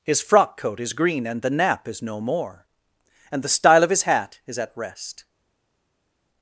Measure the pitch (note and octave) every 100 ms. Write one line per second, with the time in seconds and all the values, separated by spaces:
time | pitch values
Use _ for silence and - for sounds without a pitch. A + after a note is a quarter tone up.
0 | - C#3+ - G#3 F3 - A#2+ G#2 A#2 A2+
1 | F3 D#3 A2+ A#2 B2+ C#3+ F3+ A#2+ B2 G#2+
2 | A2+ G#2+ A2+ E3+ A2+ F#2 _ _ _ _
3 | _ _ _ C#3+ C#3 - F3 E3 E3 F#3+
4 | - C3 G2+ - - A#2+ A2 - G#2 -
5 | - - _ _ _ _ _ _ _ _
6 | _ _ _ _